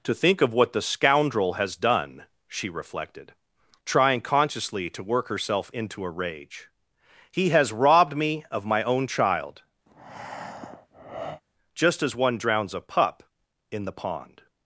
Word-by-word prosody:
"To 120 - -2
think 185 +8 +3
of 125 - +4
what 120 +1 +3
the - - -1
scoundrel 140 -10 +2
has 100 -3 -3
done!" 65 -2 -1 0.2
she - - -6
reflected, - - -11 0.5
trying 130 -2 +3
consciously 130 - -1
to - - -12
work 120 +5 -2
herself 100 -2 -3
into 110 -4 -8
a 90 - -5
rage. 85 -4 -9 0.6
"He 180 +1 +1
has 145 -7 +4
robbed 145 +6 +5
me 155 0 -2
of 100 - -6
my 110 0 +1
own 125 +3 0
child. 125 - -1 2.1
Just 170 +1 +2
as 140 -6 -1
one 125 0 +1
drowns 105 -2 -1
a - - -7
pup - - 0 0.5
in 105 -2 -8
the 95 - -7
pond." - - -10
120 Hz, 145 wpm, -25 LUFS, 100-145 Hz, 2.1 s, robbed